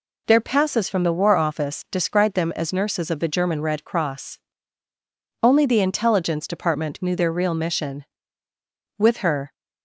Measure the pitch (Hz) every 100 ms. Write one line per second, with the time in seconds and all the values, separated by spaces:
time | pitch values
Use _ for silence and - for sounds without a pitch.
0 | _ _ - 226 - 277 302 233 190 185
1 | 175 170 202 175 156 151 143 - - 185
2 | - 208 214 185 165 - 165 185 208 -
3 | 160 151 165 180 180 156 156 151 - 175
4 | 147 135 - - _ _ _ _ _ _
5 | _ _ _ _ 240 285 285 226 185 -
6 | 233 208 170 156 - - 175 156 156 -
7 | 180 175 170 165 180 165 165 - 147 139
8 | - _ _ _ _ _ _ _ _ -
9 | 220 233 185 147 139 _ _ _